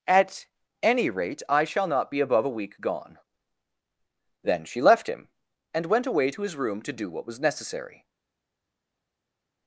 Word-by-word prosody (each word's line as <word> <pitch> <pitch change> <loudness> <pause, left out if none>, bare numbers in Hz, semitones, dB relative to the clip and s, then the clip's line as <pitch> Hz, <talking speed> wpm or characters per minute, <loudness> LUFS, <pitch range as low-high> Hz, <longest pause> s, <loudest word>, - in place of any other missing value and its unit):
At 190 +1 +4 0.3
any 240 +2 +4
rate 150 - -5
I 145 +2 +4
shall 190 +5 -1
not 150 - 0
be 140 - -2
above 135 -5 +3
a 135 -3 -3
week 100 -2 -8
gone." - - -5 1.2
Then 85 -3 0
she 120 +9 -7
left 230 - +7
him, - - -7 0.5
and 165 +1 -2
went 235 +5 +3
away 135 - +2
to 170 +9 -7
his 195 -7 -4
room 105 -6 -3
to 145 - -6
do 115 -5 -7
what - - -9
was 115 +1 -10
necessary. 470 - -3
150 Hz, 160 wpm, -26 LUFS, 125-205 Hz, 1.2 s, left